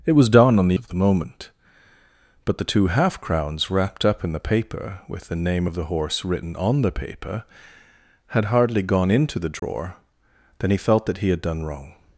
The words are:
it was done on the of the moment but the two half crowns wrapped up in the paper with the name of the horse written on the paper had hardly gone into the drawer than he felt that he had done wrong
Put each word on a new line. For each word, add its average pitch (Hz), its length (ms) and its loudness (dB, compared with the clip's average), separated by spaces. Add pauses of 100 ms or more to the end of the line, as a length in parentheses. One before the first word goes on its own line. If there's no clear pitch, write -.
it - 100 2
was 139 160 6
done 117 280 8
on 90 100 4
the 92 120 2
of - 100 -8
the - 80 -10
moment 92 560 0 (920)
but 98 120 -2
the 98 60 -4
two 95 240 2
half 139 320 0
crowns 78 500 -4
wrapped 95 360 -2
up 104 180 0
in 87 80 -4
the 78 80 -6
paper 107 720 -4
with - 180 -12
the 85 80 -8
name 90 320 -2
of 87 80 -4
the 82 140 -6
horse 80 360 -4
written 85 340 -6
on 123 260 0
the 95 80 0
paper - 540 -10 (840)
had 107 180 0
hardly 117 360 2
gone 92 280 0
into 143 280 2
the 85 100 -4
drawer 82 480 -8 (640)
than 95 120 -2
he 98 60 4
felt 110 300 2
that 90 120 -4
he 95 120 0
had 85 100 0
done 80 220 -4
wrong 71 320 -12 (240)